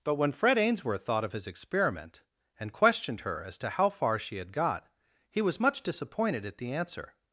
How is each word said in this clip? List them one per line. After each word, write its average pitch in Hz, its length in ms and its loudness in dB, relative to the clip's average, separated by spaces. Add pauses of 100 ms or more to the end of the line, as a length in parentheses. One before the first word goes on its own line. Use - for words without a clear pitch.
But 151 120 0
when 147 160 4
Fred 240 260 4
Ainsworth 208 480 0
thought 110 180 2
of 107 80 -4
his 104 160 -6
experiment 95 760 -4 (360)
and 107 140 -6
questioned 214 500 4
her 82 220 -4
as 95 160 -10
to 117 120 -4
how 196 180 2
far 113 300 0
she - 180 -8
had 92 160 -8
got, 147 380 -2 (380)
he 214 120 -2
was 190 200 0
much 277 220 2
disappointed 165 640 -2
at 101 120 -8
the 123 160 -6
answer. 165 420 -6 (180)